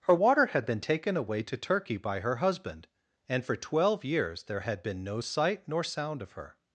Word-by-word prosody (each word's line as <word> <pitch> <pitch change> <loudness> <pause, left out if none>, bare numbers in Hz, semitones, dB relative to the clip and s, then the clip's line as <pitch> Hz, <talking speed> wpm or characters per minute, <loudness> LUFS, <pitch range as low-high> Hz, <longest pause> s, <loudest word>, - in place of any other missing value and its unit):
Her 180 - +9
water 255 +10 +7
had 145 - 0
been 115 -2 -1
taken 160 - 0
away 110 -7 -2
to 110 - -6
Turkey 185 - -1
by 100 0 -4
her 120 +5 0
husband, 180 - -1 0.4
and 125 -1 0
for - - -1
twelve 195 +6 +2
years 115 - -1
there 100 -2 -5
had 105 -5 -4
been 95 -3 -5
no 100 +4 -5
sight 160 - 0
nor 165 +3 -1
sound 150 -3 -4
of 90 - -13
her. - - -14
145 Hz, 215 wpm, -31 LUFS, 105-180 Hz, 0.4 s, Her